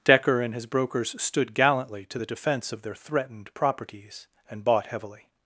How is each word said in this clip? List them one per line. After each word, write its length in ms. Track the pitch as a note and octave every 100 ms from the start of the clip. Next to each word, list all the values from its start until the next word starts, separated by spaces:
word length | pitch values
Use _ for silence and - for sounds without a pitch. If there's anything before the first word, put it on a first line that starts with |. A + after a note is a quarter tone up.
Decker 380 | - C3 - B2
and 120 | A#2+
his 120 | A#2
brokers 500 | A2+ C3+ B2+ B2 A2+ B3+
stood 320 | - D3+ A#2+
gallantly 520 | A2 C3+ C3 B2+ G#2 G2
to 120 | B2+
the 100 | A2+
defense 460 | A2+ D#3 C3+ -
of 100 | A2
their 120 | A2
threatened 560 | G2 - D3+ C3 A2 G2+
properties 720 | - C#3+ C3+ A2+ G#2 G#2 - - _ _
and 160 | A2
bought 220 | G#2+ A2 -
heavily. 400 | A2+ G#2 G#2 _ _